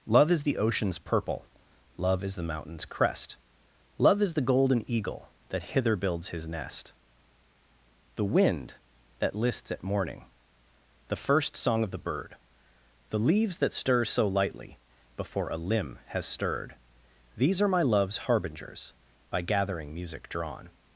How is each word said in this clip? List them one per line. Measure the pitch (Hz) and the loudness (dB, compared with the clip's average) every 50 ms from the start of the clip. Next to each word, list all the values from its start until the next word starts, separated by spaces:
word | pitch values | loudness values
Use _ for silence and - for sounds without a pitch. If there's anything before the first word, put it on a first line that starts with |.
| _ | _
Love | - 107 127 151 160 | 6 6 6 8 6
is | 175 156 | 4 2
the | 143 147 - | 2 0 0
ocean's | - 107 113 113 - 110 98 87 | 2 2 2 2 2 0 0 0
purple, | - - - - 104 - - 71 - - - _ - _ _ _ _ _ _ _ | -2 -2 0 0 0 0 0 -6 -6 -6 -18 _ -20 _ _ _ _ _ _ _
Love | - 87 92 95 92 98 | -2 0 0 0 0 -2
is | 98 95 | -4 -4
the | 95 | -4
mountain's | 85 82 78 78 - - 82 82 - | -4 -4 -4 -6 -8 -10 -8 -10 -10
crest, | - - - 131 - 62 - - - - _ _ _ _ _ _ _ _ _ _ _ _ - | -10 0 0 0 0 2 -4 -6 -6 -10 _ _ _ _ _ _ _ _ _ _ _ _ 4
Love | 123 156 202 202 | 4 4 6 4
is | 208 180 160 | 2 0 0
the | 156 | 0
golden | 127 113 123 131 135 135 131 120 - - | 2 2 4 4 4 4 4 2 2 0
Eagle | 120 113 98 - 62 - - - _ _ _ _ | -2 -2 -2 -2 -8 -8 -14 -20 _ _ _ _
That | - 92 - - - | -6 -6 -4 0 -2
hither | 139 117 117 110 | 2 2 2 2
builds | 90 98 95 87 85 85 - | 2 2 0 0 -2 -4 -4
his | - 82 80 | -6 -6 -6
nest. | 80 82 80 67 71 - - - - - _ _ _ _ _ _ _ _ _ _ _ _ _ _ _ _ _ _ _ _ _ _ _ _ | -6 -6 -6 -6 -6 -8 -8 -8 -12 -18 _ _ _ _ _ _ _ _ _ _ _ _ _ _ _ _ _ _ _ _ _ _ _ _
The | - 107 | -2 0
wind | 98 120 180 202 139 90 76 64 - - - _ _ _ _ _ _ _ _ | 2 4 4 4 4 2 0 -6 -10 -14 -20 _ _ _ _ _ _ _ _
that | 107 - - | -2 -2 0
lists | 107 113 123 117 - - - | 0 0 0 0 -2 -4 -6
at | - - - | -8 -6 -2
morning. | 98 101 101 92 71 55 - - - _ _ _ _ _ _ _ _ _ _ _ _ _ _ _ | -2 0 0 0 -2 -6 -12 -16 -20 _ _ _ _ _ _ _ _ _ _ _ _ _ _ _
The | - 101 | -6 -6
first | - - - 139 156 143 - - | -4 0 2 2 2 2 0 -2
song | - - 131 113 113 113 | -2 0 2 2 2 0
of | 98 | 0
the | 95 85 | -4 -6
bird, | - 85 78 73 - - - - _ _ _ _ _ _ _ _ _ _ _ _ _ - | -6 -6 -6 -6 -8 -12 -18 -20 _ _ _ _ _ _ _ _ _ _ _ _ _ -4
The | - 107 | -2 0
leaves | 110 135 190 214 226 202 175 - | 2 2 2 2 2 0 0 0
that | 143 107 - | 0 0 0
stir | - - - 127 120 117 | 0 2 2 2 2 2
so | - - - 110 | 2 2 2 2
lightly | 101 95 98 98 - - 60 57 - - _ _ _ _ _ _ _ _ | 2 4 2 2 0 -2 -8 -14 -16 -18 _ _ _ _ _ _ _ _
Before | - 95 - - 101 90 71 | -10 -10 -4 -4 -4 -2 -2
a | 80 | -4
limb | 82 82 92 110 110 85 67 58 - - | -4 -2 0 0 0 0 -4 -8 -14 -16
has | - - 92 85 | -6 -4 -2 -2
stirred: | - - - 101 90 76 58 50 - - - _ _ _ _ _ _ _ _ _ _ - | -2 -2 -2 -2 -2 -2 -4 -6 -10 -14 -20 _ _ _ _ _ _ _ _ _ _ -2
These | 107 120 165 196 170 | 0 2 2 2 2
are | 208 202 | 2 2
my | 185 180 160 | 2 2 4
love's | 127 110 101 98 95 104 - - | 4 4 4 4 2 0 -4 0
harbingers | - 123 107 92 85 76 73 - - - - - - - _ _ _ _ _ _ _ | 2 2 2 2 -2 -8 -10 -14 -12 -10 -10 -10 -10 -12 _ _ _ _ _ _ _
By | - 92 87 | -4 -4 0
gathering | 92 104 101 98 90 90 82 78 73 76 | 0 2 2 2 0 -2 -6 -6 -8 -8
music | 85 90 82 78 - - - | -8 -8 -8 -8 -10 -12 -8
drawn. | - 85 82 78 65 50 50 - _ _ _ _ _ | -6 -4 -4 -4 -6 -10 -14 -18 _ _ _ _ _